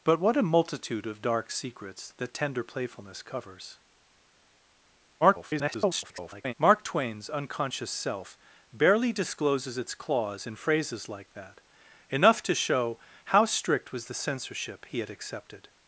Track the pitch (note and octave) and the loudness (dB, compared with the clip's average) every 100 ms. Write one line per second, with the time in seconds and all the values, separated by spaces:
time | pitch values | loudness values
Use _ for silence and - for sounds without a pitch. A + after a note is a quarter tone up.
0 | - D#3+ F#3+ C4+ F#3 E3 E3 C#3 - A2+ | 4 4 4 4 4 4 4 -4 -6 -4
1 | A2 G#2+ A#2+ A#2 - - C3 - G2 - | -4 -4 0 0 -2 -8 -8 -10 -14 -14
2 | - - B2 - D3 B2 A2+ C#3 B2+ - | -18 -10 -8 -4 -4 -2 -4 -6 -6 -8
3 | G2+ F#2 - C3 G2 F#2 - - _ _ | -16 -16 -10 -10 -10 -18 -18 -20 _ _
4 | _ _ _ _ _ _ _ _ _ _ | _ _ _ _ _ _ _ _ _ _
5 | _ _ E3+ G3 - D3+ C#3+ A2 F#3+ - | _ _ 4 4 -4 -2 -2 2 0 0
6 | - - F2 G2+ - A#2 D#3+ G#3 - D#3+ | -6 -12 -12 -6 -6 2 4 4 2 -2
7 | B2 G#2+ G2+ D3 C#3 - C3+ - A#2 - | -2 -6 -6 -6 -6 -4 -4 -4 -6 -4
8 | C#3 G2+ F#2 - - - _ A2+ D#3+ G#3+ | -4 -6 -8 -18 -20 -20 _ 4 6 6
9 | B3 G#3 F3 - D3 C#3 C3 A#2+ - - | 2 0 -4 0 2 2 -2 -6 -6 -8
10 | - C3+ G#2+ G2+ B2 A2 - D#3 D3 A2 | -2 0 0 -6 -10 -4 2 2 0 -8
11 | - G2+ G2 - F#2+ - _ _ - - | -8 -12 -12 -16 -16 -20 _ _ -20 -20
12 | _ C3+ G3 A3+ - E3+ - C3+ A#2 A#2 | _ 6 6 6 0 -2 2 0 0 -6
13 | - - - G3 A3+ - - C#3+ - B2+ | -14 -20 4 4 4 0 2 0 0 -10
14 | - - - C3+ - - - G2 - B2 | -8 -6 -4 -4 -8 -10 -10 -12 -6 -4
15 | G#2+ G2+ - A2 - G2 - _ | -4 -8 -10 -12 -12 -18 -18 _